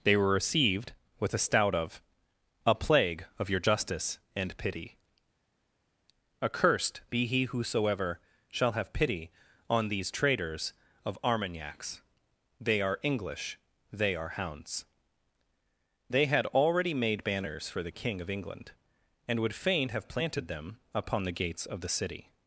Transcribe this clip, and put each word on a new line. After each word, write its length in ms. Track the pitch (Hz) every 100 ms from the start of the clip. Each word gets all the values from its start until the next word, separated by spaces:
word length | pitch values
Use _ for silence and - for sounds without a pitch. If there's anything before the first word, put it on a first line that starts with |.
They 140 | 107 104
were 160 | 98
received 600 | 98 - 165 120 95 120 - _ _
with 160 | 104
a 100 | -
stout 300 | - 113 104
of, 260 | 87 82 - _ _ _ _ _ _
"A 80 | -
plague 520 | 107 - 147 92 82 - -
of 140 | 95
your 80 | 95
justice 580 | 107 107 - 87 - - _
and 220 | - 92 -
pity! 400 | 101 85 - _ _ _ _ _ _ _ _ _ _ _ _ _ _ _
Accursed 600 | 127 - 180 117 - - -
be 160 | 120 120
he 200 | 110 127
whosoever 760 | 120 117 117 107 98 90 85 _ _ _
shall 260 | - 123
have 200 | 110 98
pity 380 | - 151 90 80 _ _ _ _
on 180 | 117 107
these 240 | 101 92
traitors 600 | - 143 131 82 80 - _ _ _
of 140 | 107 95
Armagnacs. 800 | 123 113 98 85 76 - - - _ _ _ _ _ _
They 200 | 117 107
are 200 | 98 98
English; 560 | 147 131 90 71 - - _ _ _
they 240 | 101 104 87
are 140 | 80
hounds. 560 | - 90 73 - - - _ _ _ _ _ _ _ _ _ _ _ _
They 180 | 127 147
had 180 | 139 110
already 460 | 135 151 175 180
made 300 | 143 113 107
banners 440 | - 98 90 76 -
for 140 | 95
the 100 | 85
King 300 | - 123 95
of 80 | 87
England, 420 | 101 85 87 - - _ _ _ _ -
and 120 | 117
would 160 | 113 -
fain 340 | 185 180 131
have 180 | 110 -
planted 400 | - 160 - 85
them 320 | 80 80 110 _
upon 300 | 110 - 110
the 140 | 92 87
gates 280 | 90 85 -
of 160 | 98
the 80 | 85
city. 400 | - 92 - - _